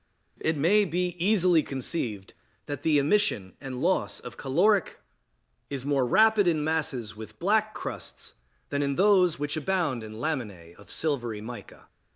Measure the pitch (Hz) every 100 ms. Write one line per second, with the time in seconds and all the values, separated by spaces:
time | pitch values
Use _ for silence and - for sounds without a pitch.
0 | _ _ _ _ 156 156 156 214 185 170
1 | 180 - 208 214 180 165 - 135 - 175
2 | 123 104 95 _ _ _ - 143 165 147
3 | 143 208 - 113 92 _ 139 127 165 160
4 | 101 - 127 - 135 139 208 202 - -
5 | _ _ _ _ _ _ _ 139 135 139
6 | 123 180 220 220 175 160 151 160 143 131
7 | 107 101 110 - 175 214 208 - 143 101
8 | - - - _ _ _ _ 143 143 139
9 | 208 196 180 143 143 160 143 190 156 123
10 | 110 110 147 143 110 90 82 85 101 -
11 | 160 139 117 107 107 117 - - - _
12 | _